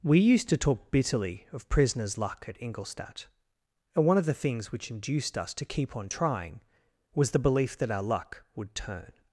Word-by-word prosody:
We 155 +1 +7
used 235 +3 +6
to 160 - +5
talk 110 -10 0
bitterly 120 -9 0
of - - -12
prisoners' 115 -7 +2
luck 105 -2 -5
at - - -12
Ingolstadt, 110 -4 -10 0.7
and 160 - +6
one 180 +5 +6
of 195 - +3
the 155 - +2
things 115 -8 -3
which 120 - -7
induced 125 +5 -3
us - - -4
to - - -6
keep 140 -3 -4
on 105 -4 -8
trying 105 - -2 0.5
was 140 -5 +3
the 155 - +4
belief 135 -1 +2
that 130 -4 -1
our 100 -2 -1
luck 110 +3 -4
would 105 -1 -10
turn. - - -8
125 Hz, 195 wpm, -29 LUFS, 105-150 Hz, 0.7 s, We